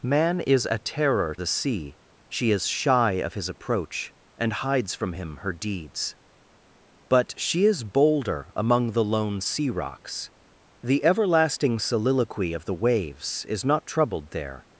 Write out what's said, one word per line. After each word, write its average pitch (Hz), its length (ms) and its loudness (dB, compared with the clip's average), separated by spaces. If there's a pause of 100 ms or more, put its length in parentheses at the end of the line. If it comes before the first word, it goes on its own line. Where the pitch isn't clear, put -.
Man 160 380 2
is 131 260 4
a 117 120 -2
terror 110 560 0
the 90 100 -6
sea; 87 520 -4 (300)
she - 220 -2
is 101 160 2
shy 117 580 2
of 82 120 -6
his 90 120 -4
approach, - 680 -4 (200)
and 113 300 -2
hides 135 300 0
from 92 180 -4
him 80 320 -8
her 95 80 -2
deeds. 87 640 -6 (920)
But - 300 2
she - 260 0
is 180 220 2
bolder 131 680 2
among 120 380 2
the 113 120 2
lone 104 360 0
sea 143 300 -4
rocks. 76 600 -8 (540)
The 139 220 2
everlasting 160 720 4
soliloquy 113 720 0
of 82 140 -6
the 101 80 -2
waves 90 760 -2
is 104 160 -4
not 147 220 0
troubled 98 460 -2
there. 67 360 -8 (120)